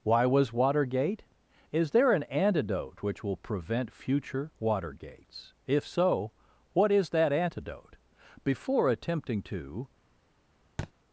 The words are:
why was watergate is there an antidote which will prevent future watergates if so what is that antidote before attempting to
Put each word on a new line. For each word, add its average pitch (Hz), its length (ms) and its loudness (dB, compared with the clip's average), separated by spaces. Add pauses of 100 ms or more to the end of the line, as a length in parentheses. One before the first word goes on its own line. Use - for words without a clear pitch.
why 113 220 4
was 127 280 2
watergate 135 720 0 (460)
is 160 200 0
there 254 200 6
an 160 120 2
antidote 123 800 0
which 101 200 -2
will 98 140 -2
prevent 110 560 -4
future 139 680 -4
watergates 85 960 -6 (120)
if 143 200 0
so 143 460 0 (400)
what 202 200 2
is 202 180 2
that 160 240 2
antidote - 640 -6 (460)
before 165 460 0
attempting 120 540 -2
to 87 460 -8 (1200)